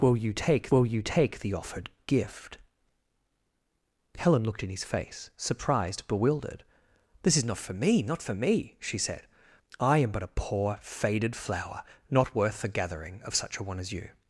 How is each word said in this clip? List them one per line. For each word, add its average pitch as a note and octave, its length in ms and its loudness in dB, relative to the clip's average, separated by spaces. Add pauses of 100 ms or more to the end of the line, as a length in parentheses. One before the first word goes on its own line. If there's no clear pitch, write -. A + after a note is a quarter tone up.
Will B2+ 160 6
you A2 160 0
take - 380 2
will B2+ 160 8
you A2 160 -2
take - 380 2
the G2 160 -2
offered - 340 -8 (160)
gift?" - 540 -2 (1600)
Helen C#3 260 6
looked A2 180 -4
in F#2 60 -6
his F#2+ 160 -8
face, - 500 -6
surprised, - 720 -2
bewildered. A#2+ 560 0 (600)
"This E3 140 4
is B2+ 80 2
not A2+ 120 -2
for - 160 -10
me, D3+ 300 2
not C#3+ 180 -4
for A2 140 -4
me," D#3+ 440 0
she - 200 -6
said. - 280 -6 (520)
"I C3+ 180 4
am B2 140 4
but G2+ 140 -6
a - 100 -16
poor G2+ 480 0
faded A2 520 0
flower, - 500 -6 (260)
not C3 260 2
worth G#2+ 280 2
the A2 60 -4
gathering, F2+ 540 -6
of - 140 -8
such - 220 -4
a G#2 60 -6
one F#2+ 140 -6
as F2+ 140 -8
you. F2+ 180 -8 (200)